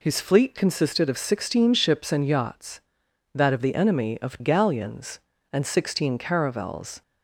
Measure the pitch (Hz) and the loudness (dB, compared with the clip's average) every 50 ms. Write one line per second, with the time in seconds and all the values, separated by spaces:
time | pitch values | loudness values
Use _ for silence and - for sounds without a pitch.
0 | _ 160 139 - - - 185 214 262 262 _ - 202 185 - - 165 143 - - | _ -2 -4 -2 0 6 6 6 6 4 _ -2 -2 -2 2 0 -2 -2 2 0
1 | 165 139 123 - - - 208 208 - - - 240 233 233 247 240 - 170 151 - | 0 0 0 -4 -2 -2 -2 -2 -2 -2 2 4 4 4 4 4 4 2 0 0
2 | - - 160 143 143 139 151 139 117 - - _ - - - - _ _ _ _ | 0 -2 -2 0 2 2 0 0 0 -4 -8 _ -16 -18 -18 -18 _ _ _ _
3 | _ _ _ _ _ _ _ 131 143 139 135 120 127 135 - - 190 220 190 135 | _ _ _ _ _ _ _ 2 2 2 2 2 0 -2 0 2 2 2 2 2
4 | 113 110 113 - - 127 - - 123 131 151 185 214 208 147 113 107 113 113 - | 0 -2 -4 -4 -6 -8 -8 -4 0 2 2 4 2 2 0 -2 -4 -6 -10 -12
5 | - - - - _ _ _ _ _ _ - 139 139 - - 175 160 - - - | -14 -14 -16 -16 _ _ _ _ _ _ -4 -4 -4 0 0 -2 -2 -2 -4 -2
6 | 151 139 123 120 - - 175 170 151 135 117 113 95 90 - - - - - - | -2 -2 -2 -4 -4 -2 -2 0 0 -2 -4 -6 -8 -8 -8 -10 -12 -14 -16 -18
7 | _ _ _ _ | _ _ _ _